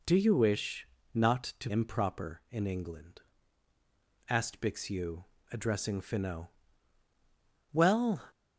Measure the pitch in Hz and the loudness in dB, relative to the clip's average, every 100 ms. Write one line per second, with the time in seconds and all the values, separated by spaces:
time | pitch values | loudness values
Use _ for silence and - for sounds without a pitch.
0 | - 185 214 160 110 104 - - - _ | 4 4 6 6 4 4 -4 -10 -14 _
1 | _ 117 113 123 - - 123 107 113 - | _ 2 4 2 -4 -10 -2 -2 0 -2
2 | 98 - 85 - _ 117 101 92 85 80 | -2 -2 -10 -10 _ -6 -4 -4 -6 -12
3 | 82 - _ _ _ _ _ _ _ _ | -16 -20 _ _ _ _ _ _ _ _
4 | _ _ - 117 - - 110 - - 92 | _ _ -4 -4 -4 -4 -4 -4 -8 -6
5 | 85 82 - _ _ 117 113 104 - 98 | -6 -8 -14 _ _ -6 -4 -4 -4 -6
6 | - 107 95 85 87 _ _ _ _ _ | -4 -4 -4 -6 -12 _ _ _ _ _
7 | _ _ _ _ _ _ _ 147 170 220 | _ _ _ _ _ _ _ 4 4 4
8 | 240 165 - _ _ | 0 -2 -6 _ _